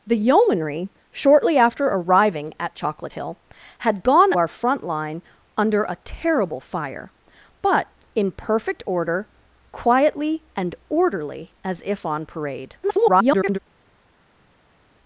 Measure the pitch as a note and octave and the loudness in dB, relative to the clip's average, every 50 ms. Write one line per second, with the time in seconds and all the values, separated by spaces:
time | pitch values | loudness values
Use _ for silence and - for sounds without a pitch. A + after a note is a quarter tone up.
0 | _ G#3 A#3 G#3+ G#3 A#3+ C#4 F#4+ B4 A4 B3 E3+ D#3 D3+ C#3+ D#3+ F#3 G3+ _ _ | _ -2 -2 0 2 4 4 6 4 4 2 0 -2 -4 -4 -6 -8 -10 _ _
1 | _ _ _ - - C#4 D4 - - E4+ D#4+ C4+ A#3 A#3+ - - C#4+ C#4 - F#3 | _ _ _ 0 4 6 6 6 4 4 4 4 4 4 2 -2 -2 0 0 -2
2 | E3+ F3 F#3 F#3 G#3+ G#3+ F3 D3+ D3 D3+ - - E3+ E3+ _ - - D3+ D#3 - | 2 4 4 4 4 2 0 -4 -10 -10 -8 -8 -10 -8 _ -6 -6 -6 -6 -8
3 | - - - D3+ C#3+ D3+ F3 _ _ _ - - - - - _ - A#3 G#3+ F#3+ | -14 -12 -10 -8 -10 -10 -10 _ _ _ -20 -20 -20 -20 -18 _ -2 -2 -2 0
4 | - B3 C4+ E4 G4 G4+ E4 F3 E3+ D#3 - - - A#3+ C#4 - - F3+ D#3+ D3+ | 2 4 6 6 6 6 4 0 0 -2 -2 -4 -2 -2 -2 -2 -4 -6 -6 -6
5 | D#3 D3+ D#3 E3+ _ _ _ _ _ _ _ - G#3 A3 G#3 G3+ G#3+ - F3+ _ | -6 -8 -8 -12 _ _ _ _ _ _ _ -2 0 0 0 0 -2 -4 -8 _
6 | _ - - - - E4 E4 C4+ G3+ E3+ - C3 - - - E3+ D3+ C#3 B2 - | _ -14 -12 -4 -2 0 0 0 0 -2 -4 -12 -10 -8 -8 -8 -6 -8 -10 -12
7 | - - _ _ _ _ _ _ - _ _ _ - G4+ E4+ F#3+ - _ _ _ | -16 -16 _ _ _ _ _ _ -20 _ _ _ -2 0 2 2 0 _ _ _
8 | _ _ _ A3+ G3+ F#3+ - - - - G#3+ A3+ - F#4+ - _ - - F#3 F3 | _ _ _ -2 -2 -2 -4 -8 -4 -2 -2 -2 -2 -6 -8 _ -6 -6 -4 -4
9 | E3 E3 E3 F#3 G#3+ _ _ _ _ _ _ _ _ _ - - - B3 A#3+ C4 | -2 -2 -4 -4 -6 _ _ _ _ _ _ _ _ _ -20 -4 0 2 4 4
10 | C#4+ D4+ - C#4+ D4 D#4 D#4+ D#4+ _ _ _ - F#3 F3 - _ _ _ D4+ D#4+ | 4 2 0 -2 -4 -4 -4 -6 _ _ _ -6 -6 -6 -6 _ _ _ 0 0
11 | F#4 F4 G#3+ E3+ D3 C#3+ C3 C#3 E3 - _ _ - F#3+ F#3 F3 - F#3+ G3+ - | 0 0 0 -4 -8 -8 -10 -12 -14 -16 _ _ -8 -8 -8 -6 -4 -6 -6 -4
12 | - E3+ D3+ D3+ D#3+ - - E3 D3+ C#3+ C3+ B2+ C3 - - _ - G4+ - G4 | -4 -4 -4 -4 -6 -8 -8 -8 -8 -6 -8 -10 -12 -16 -18 _ -6 -2 0 2
13 | A#4 G#4 F#3 F#3 G#3+ C4 A3+ G3 - G3 G3 - _ _ _ _ _ _ _ _ | 2 4 4 6 4 4 2 2 0 -2 -4 -6 _ _ _ _ _ _ _ _
14 | _ _ _ _ _ _ _ _ _ _ _ _ _ _ _ _ _ _ _ _ | _ _ _ _ _ _ _ _ _ _ _ _ _ _ _ _ _ _ _ _
15 | _ | _